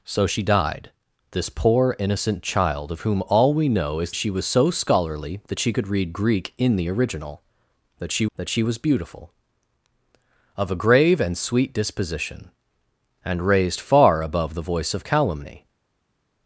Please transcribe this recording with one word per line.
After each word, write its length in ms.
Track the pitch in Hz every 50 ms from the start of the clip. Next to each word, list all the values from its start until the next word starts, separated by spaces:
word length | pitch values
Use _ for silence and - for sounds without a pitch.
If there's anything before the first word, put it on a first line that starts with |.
| _
So 240 | - - 110 101
she 160 | 90 - - 101
died, 480 | 95 101 98 78 78 - 69 - - _ _ _ _ _ _ _ _
this 180 | - 90 82 -
poor 460 | - - - 113 113 123 131 131 - -
innocent 440 | 101 98 101 95 - 110 104 87 -
child 480 | - - 101 92 80 73 71 73 78
of 100 | 85 -
whom 200 | - 110 104 95 95
all 300 | - 98 110 123 139 151
we 160 | 156 156 143
know 300 | 113 95 76 76 76 80
is 140 | 87 85 -
she 140 | - - 110
was 160 | 92 95 90
so 260 | - - 123 135 170
scholarly 680 | 170 - - - 123 95 87 80 78 76 76 76 90 101 _
that 120 | - 101 -
she 140 | - 117 107
could 140 | 127 113
read 260 | 98 101 98 95 82 82
Greek 400 | 90 101 117 113 95 87 - _
in 200 | - 127 127 113
the 120 | 92 85 85
original: 520 | 95 110 127 113 - 78 76 73 73 - _ _ _ _ _ _ _ _ _ _ _
that 160 | _ 87 85 -
she 120 | - 110 107 _
that 160 | - 90 -
she 120 | - 117
was 160 | 113 117 117
beautiful: 540 | 117 - 156 139 98 82 - - - - - _ _ _ _ _ _ _ _ _ _ _ _ _ _ _ _ _ _ _ _ _ _ _ _ _
of 120 | - 101 87
a 120 | 95 85
grave 400 | 98 110 120 135 151 170 180 147
and 160 | 113 87 87
sweet 360 | - - - 120 123 135 - -
disposition: 760 | - 107 - - - 98 78 82 78 - - - 76 - 90 _ _ _ _ _ _ _ _ _ _ _ _ _ _ _
and 240 | - 90 85 87
raised 320 | 98 101 98 92 90 - -
far 420 | - - 135 143 139 101 82 80
above 320 | 80 80 78 87 80 73 76
the 160 | 85 78 87
voice 240 | 87 82 82 - -
of 120 | 98 -
calumny. 600 | - 147 151 147 104 80 73 71 - - - _ _ _ _ _ _ _ _ _ _ _ _ _ _ _ _ _